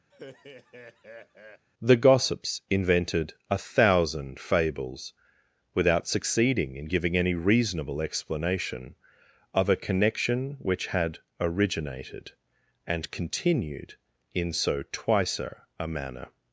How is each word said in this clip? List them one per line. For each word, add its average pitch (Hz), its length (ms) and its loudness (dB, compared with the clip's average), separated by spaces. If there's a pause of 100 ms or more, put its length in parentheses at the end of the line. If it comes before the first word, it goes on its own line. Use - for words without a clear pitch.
(1800)
The 120 160 6
gossips - 760 4
invented 87 640 2 (160)
a 98 80 0
thousand 78 840 2
fables, 69 720 -2 (640)
without 85 320 2
succeeding 110 680 0
in 73 120 -8
giving 85 320 0
any 90 160 2
reasonable 87 680 0
explanation 78 920 -4 (600)
of 95 140 2
a 95 80 4
connection 120 840 0
which - 280 -2
had 85 300 -2 (220)
originated 85 920 -2 (540)
and 82 240 -4
continued 87 840 -4 (420)
in 87 160 -2
so 71 400 -2
twicer - 720 -2 (180)
a 82 80 -4
manner. 67 400 -8 (240)